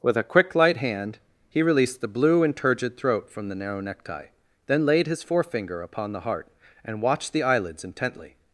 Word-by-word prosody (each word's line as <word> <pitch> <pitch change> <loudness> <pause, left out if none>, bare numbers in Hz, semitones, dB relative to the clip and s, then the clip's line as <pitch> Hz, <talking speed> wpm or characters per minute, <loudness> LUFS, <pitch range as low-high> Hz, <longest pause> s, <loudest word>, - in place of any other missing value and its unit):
With 120 -1 +2
a 115 - +2
quick 185 - +4
light 165 +1 +6
hand 110 -4 -5 0.3
he 155 - 0
released 130 -6 +2
the - - -3
blue 150 +10 +4
and 155 -3 +2
turgid 125 -2 0
throat 130 -1 -1
from 105 -2 -10
the 100 - -8
narrow 100 +1 -6
necktie, 100 0 -10 0.4
then 145 +3 +2
laid 155 +4 +4
his 165 +1 -4
forefinger 120 - -3
upon 105 +4 -8
the 100 - -8
heart - - -5 0.4
and 110 -1 -8
watched 130 +5 0
the 155 - +1
eyelids 95 - 0
intently. 115 +7 -7
125 Hz, 195 wpm, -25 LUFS, 100-155 Hz, 0.4 s, light